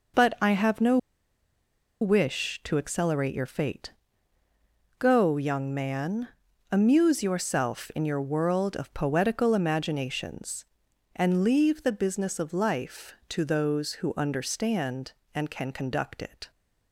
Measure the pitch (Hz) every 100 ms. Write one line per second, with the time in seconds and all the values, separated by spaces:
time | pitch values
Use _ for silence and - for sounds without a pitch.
0 | _ - 240 - 208 196 220 214 226 254
1 | _ _ _ _ _ _ _ _ _ _
2 | 202 208 139 - - - - 151 - -
3 | 170 151 135 - 127 - 143 - - _
4 | _ _ _ _ _ _ _ _ _ _
5 | 254 254 180 147 143 139 135 139 135 135
6 | 151 214 240 _ _ _ _ 196 214 294
7 | 339 294 196 180 - 156 123 117 - 147
8 | 156 143 139 151 170 180 196 - - -
9 | 147 156 208 220 233 214 165 156 156 147
10 | 127 - - - - - - _ _ _
11 | _ - 180 180 202 269 302 302 262 208
12 | 190 190 190 - 160 175 214 143 - -
13 | - - _ - 151 156 151 147 147 -
14 | 170 - 147 139 131 - 226 214 135 127
15 | 135 _ _ 151 151 - 131 - 131 147
16 | - - - _ - _ _ _ _